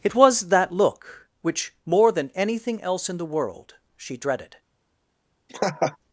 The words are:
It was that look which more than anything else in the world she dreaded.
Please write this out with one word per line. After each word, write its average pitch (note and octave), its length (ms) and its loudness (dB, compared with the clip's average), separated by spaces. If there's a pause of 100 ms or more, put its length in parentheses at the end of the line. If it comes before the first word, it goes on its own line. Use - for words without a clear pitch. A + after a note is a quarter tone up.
It G3+ 120 -2
was A#3+ 320 6
that F#3 260 2
look - 560 -2 (140)
which - 320 -4 (120)
more G#3 280 4
than C#3+ 200 -4
anything A3 480 -4
else F#3 280 -6
in F3+ 80 -8
the E3+ 140 -8
world A#2 440 -6 (220)
she - 180 -12
dreaded. B2 400 -6 (1600)